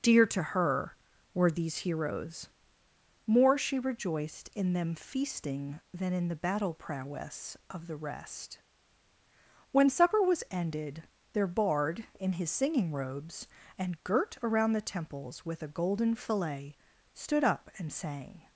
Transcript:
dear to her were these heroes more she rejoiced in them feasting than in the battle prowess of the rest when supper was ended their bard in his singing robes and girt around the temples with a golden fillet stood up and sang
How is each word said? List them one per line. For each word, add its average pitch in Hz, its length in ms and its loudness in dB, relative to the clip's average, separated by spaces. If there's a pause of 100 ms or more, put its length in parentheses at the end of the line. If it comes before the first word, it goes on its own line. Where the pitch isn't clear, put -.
dear 233 240 8
to 196 140 -2
her 156 540 0 (400)
were 180 160 4
these 165 280 -4
heroes 160 680 -4 (800)
more 254 280 8
she 277 220 -2
rejoiced 185 760 -4
in 185 180 0
them 170 220 0
feasting 143 840 -6 (140)
than 180 180 -4
in 180 160 0
the 170 80 -2
battle 190 380 -2
prowess 143 800 -8 (140)
of 165 160 -10
the 165 120 -8
rest - 600 -10 (1120)
when 277 200 8
supper 349 300 6
was 359 280 4
ended 156 540 -4 (300)
their 202 140 2
bard 175 580 0 (140)
in 190 140 0
his 165 160 -2
singing 262 420 0
robes 143 560 -6 (300)
and 180 260 -4
girt 262 380 0
around 220 320 2
the 214 80 0
temples 143 640 -8
with 165 160 -6
a 156 60 -8
golden 196 480 0
fillet 151 600 -4 (380)
stood 294 300 0
up 196 340 2
and 160 160 -6
sang 143 480 -10 (140)